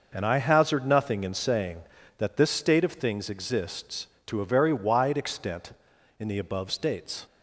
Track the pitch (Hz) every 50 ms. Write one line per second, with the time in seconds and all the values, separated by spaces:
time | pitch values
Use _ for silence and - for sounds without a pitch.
0 | _ _ - 95 98 110 123 139 120 151 156 156 156 - 156 135 127 135 139 143
1 | 135 - 113 101 95 92 95 - - 135 120 107 98 90 85 85 87 - - -
2 | - - _ _ 107 101 - - 151 151 - - - 175 156 160 165 170 - -
3 | - 117 101 104 95 - 101 95 - - 127 107 87 85 - - - - - -
4 | - _ _ _ _ - 117 107 101 90 123 131 151 160 151 113 98 107 113 123
5 | 131 139 147 143 135 - - - - 101 85 87 - - - _ _ _ _ _
6 | _ _ _ _ 107 110 101 101 92 - 98 95 95 95 - - - 156 117 87
7 | - - - - - _ _ _